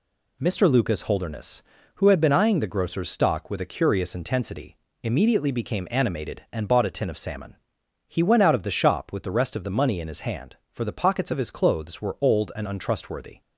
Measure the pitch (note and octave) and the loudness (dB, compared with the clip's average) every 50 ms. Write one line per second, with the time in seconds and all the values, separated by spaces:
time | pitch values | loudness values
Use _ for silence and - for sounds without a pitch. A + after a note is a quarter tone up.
0 | _ _ _ _ _ _ _ _ B2 F3 - - G3 E3 B2+ B2 G2+ - G#2+ F#2+ | _ _ _ _ _ _ _ _ -2 -2 2 4 4 6 6 4 4 4 -2 -2
1 | - - G#2 F#2+ F2+ D#2+ D2+ A#1+ - - - - _ _ _ _ _ _ _ - | 0 0 0 0 0 -4 -6 -6 -6 -6 -6 -6 _ _ _ _ _ _ _ 2
2 | G3 G3+ G3 E3 D#3 C#3+ C#3 D#3+ G#3 A3+ G#3+ D#3 A2+ F#2 - G2+ F2+ F2 - G2 | 4 4 6 6 4 4 4 4 4 2 2 2 0 0 0 -2 -2 -2 -2 -4
3 | F2+ - - - C3 G2 D#2+ D#2 _ - G2+ F2+ F#2 - - - E3 D#3 A2 F#2+ | -4 -4 0 0 2 2 2 -2 _ -6 -6 -6 -6 -8 -2 0 2 2 4 2
4 | F2 - - F2+ E2 - C3 B2+ A2+ - F#2+ D#2+ C2 - - _ _ _ _ _ | 0 -2 -4 -6 -4 -2 -2 -2 -2 -4 -8 -10 -12 -14 -20 _ _ _ _ _
5 | - A#2 A#2 C#3+ G#3 A3+ A#3+ F3+ C#3 C#3+ B2+ B2 A2 - A#2 G2 F2+ - - C3 | -4 0 2 2 4 4 2 2 0 0 -2 -2 -4 -2 -4 -4 -4 -2 -2 0
6 | C3 G#2 F2 D#2 D#2 D#2 C#2+ - - _ - A#2 G#2+ F#2+ B2 B2 A2 F#2+ - - | 0 0 -2 -4 -6 -8 -8 -10 -14 _ -6 -6 0 2 2 2 2 2 -2 -4
7 | G#2+ F2+ D2+ - - F2+ C#2+ C#2 C2 - - _ _ _ _ _ _ _ _ _ | -6 -4 -4 -4 -4 -4 -6 -10 -12 -16 -18 _ _ _ _ _ _ _ _ _
8 | _ _ - E3 E3+ F3+ A#3 A#3 G3+ E3+ C#3 A2 F2+ G2+ - - - D3+ G2+ C#2+ | _ _ -2 0 2 4 4 6 6 4 4 2 0 -2 -2 2 2 2 2 0
9 | - - - G2 - G2 F#2 A#2 C#3 - - A2 F2 F#2+ F#2 A#2 C#3+ C3+ G2+ F2 | -6 -8 -10 -8 -6 -2 0 0 -2 0 -4 -6 -4 -2 0 0 0 0 0 -2
10 | D#2+ D#2+ D#2 - - B2 G2 C2+ B1+ B1 - _ _ _ _ - A#2 G#2 - - | -4 -6 -6 -6 -6 -6 -8 -8 -10 -16 -20 _ _ _ _ -6 -6 -6 -4 0
11 | - F#3 F#3+ - E3+ - D3 C#3 A#2+ - - - F#3+ D#3+ G2 D#2+ D#2 E2 - - | 0 0 0 0 -4 -4 -4 -4 -4 -6 -2 0 2 2 2 0 -4 -10 -10 -8
12 | G#2+ G2+ - _ C#3 C3+ A2+ G#2+ G#2+ F#2 - A2 G#2+ G2 G2+ F#2+ - - A2 - | -6 -6 -4 _ 2 4 4 2 0 -2 -6 -6 -6 -4 -4 -4 -2 -2 -4 -4
13 | - - D#2+ C#2+ B1+ - - - _ _ _ | -4 -8 -10 -10 -10 -12 -18 -20 _ _ _